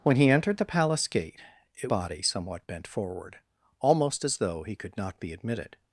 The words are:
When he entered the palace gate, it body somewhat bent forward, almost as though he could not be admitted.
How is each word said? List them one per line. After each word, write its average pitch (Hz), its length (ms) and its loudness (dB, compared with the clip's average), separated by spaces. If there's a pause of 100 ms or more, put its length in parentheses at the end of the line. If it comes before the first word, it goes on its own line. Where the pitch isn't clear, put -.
When 139 120 6
he 135 160 8
entered 170 260 4
the 202 80 0
palace 160 420 0
gate, 85 320 -4 (440)
it 123 80 -2
body 95 380 -2
somewhat 90 440 -6
bent 87 220 -10
forward, 92 520 -8 (420)
almost 143 420 2
as 139 140 -2
though 85 260 -2
he 104 100 -8
could - 220 -12
not 95 240 -6
be 82 140 -8
admitted. 110 420 -8 (160)